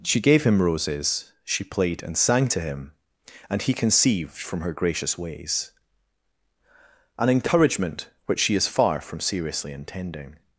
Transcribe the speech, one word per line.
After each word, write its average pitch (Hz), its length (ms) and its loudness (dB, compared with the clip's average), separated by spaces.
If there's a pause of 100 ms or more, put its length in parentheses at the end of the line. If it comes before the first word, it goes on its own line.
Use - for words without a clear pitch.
"She - 160 0
gave 143 260 6
him 104 160 6
roses, 80 680 -2 (120)
she - 200 -4
played 87 380 -2
and 80 160 -6
sang 127 300 2
to 90 140 -2
him, 71 320 -8 (560)
and 101 120 -2
he 135 120 0
conceived 104 600 2
from - 260 -8
her 85 120 -4
gracious - 440 -2
ways 82 540 -6 (1500)
an 117 100 2
encouragement 127 840 2 (180)
which 95 120 0
she - 160 2
is 92 120 2
far 85 340 2
from - 180 -12
seriously 80 540 -4
intending." 73 640 -10 (220)